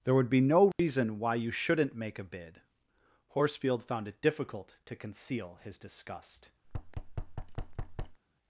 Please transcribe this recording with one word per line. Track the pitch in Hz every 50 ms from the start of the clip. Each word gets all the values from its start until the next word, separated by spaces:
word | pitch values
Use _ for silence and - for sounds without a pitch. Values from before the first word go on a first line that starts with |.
| _
"There | 131 131
would | 131 127 110
be | 131 131
no | 131 135 156 180 202
reason | 196 175 - 175 160 123 135 123 110 107 104
why | 113 117 117
you | 120 113 117
shouldn't | 113 - - - 165 156 147 135 -
make | 117 113 107 -
a | - 98
bid." | 87 - 90 85 82 82 - _ _ _ _ _ _ _ _ _ _ _ _ _ _ -
Horsfield | 143 147 147 - - - 131 127 117 -
found | - 123 113 104
it | 104 98 _
difficult | - 151 151 - 131 - - 101 80 - - _ _
to | - 117
conceal | - - 107 101 - - - 139 113 95 87 90 -
his | - 107 92
disgust. | - - 98 - - - - 95 87 - - - - - - _ _ _ - - - - - - - - - - - - - - - - - - - - - - - - - - - - - - _ _ _ _ _ _